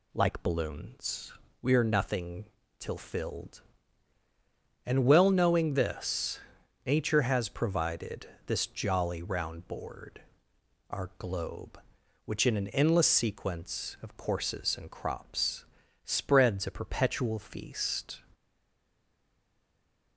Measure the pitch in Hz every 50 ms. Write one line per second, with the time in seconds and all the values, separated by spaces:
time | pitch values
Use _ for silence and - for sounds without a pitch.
0 | _ _ _ - 104 95 - - - 98 85 82 80 78 73 78 - 110 - -
1 | - - - - - - - - - _ _ _ - 127 127 123 117 110 107 101
2 | - - 107 92 87 87 87 90 104 - _ _ _ _ _ _ - - 90 82
3 | - - - 87 80 82 80 80 87 - - - _ - _ _ _ _ _ _
4 | _ _ _ _ _ _ _ _ _ _ _ _ _ _ _ _ _ 120 127 135
5 | 123 127 143 170 190 196 190 180 180 175 170 170 160 156 139 139 120 - - -
6 | - - - - - - - - - - - - _ _ _ _ _ - 143 156
7 | - - - 151 131 123 135 123 113 - - - 120 104 95 87 80 82 85 85
8 | - - - - - - - - _ - 113 - - - - - - 101 92 92
9 | 87 87 87 82 85 104 95 87 82 82 82 85 87 - - - - - - -
10 | - - _ - - _ _ _ _ _ _ _ _ _ _ _ _ _ - 98
11 | 95 92 - _ - 90 90 87 82 85 85 87 92 - - - - - - _
12 | _ _ _ _ _ - 110 - - 123 110 104 98 101 - 135 147 160 165 175
13 | 160 - - - - 110 - - - 101 87 85 85 - - - - - - -
14 | - 104 - - - - 98 85 - - - 80 - - - - 85 80 - -
15 | - 78 65 - - - - - - - - - - - _ _ _ _ _ _
16 | _ - - - - - 143 135 131 120 104 95 - - - - - - - -
17 | 135 127 - - 127 110 110 104 - - - - - - 131 - - - - -
18 | - - - - _ _ - _ _ _ _ _ _ _ _ _ _ _ _ _
19 | _ _ _ _ _ _ _ _ _ _ _ _ _ _ _ _ _ _ _ _
20 | _ _ _